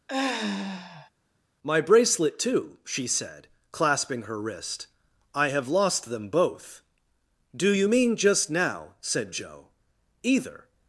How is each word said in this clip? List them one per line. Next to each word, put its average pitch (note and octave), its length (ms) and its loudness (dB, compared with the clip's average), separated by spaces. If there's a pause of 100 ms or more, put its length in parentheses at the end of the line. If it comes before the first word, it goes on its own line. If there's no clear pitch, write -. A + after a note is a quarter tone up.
(1600)
My D#3 160 2
bracelet F3 640 4
too,' F3+ 460 -2
she C3 200 -6
said, D#2+ 420 -6 (260)
clasping C#3 500 0
her G#2+ 160 -6
wrist. G#2 480 -8 (460)
'I C#3+ 160 2
have C3+ 180 -2
lost F3+ 420 0
them G#2+ 200 -6
both. D3 500 0 (760)
'Do F#3 200 2
you G3 180 2
mean A#3+ 300 4
just G3 340 2
now?' C#3 500 -4
said A2 300 -4
Joe. D2+ 380 -12 (560)
'Either G#3+ 420 -2 (220)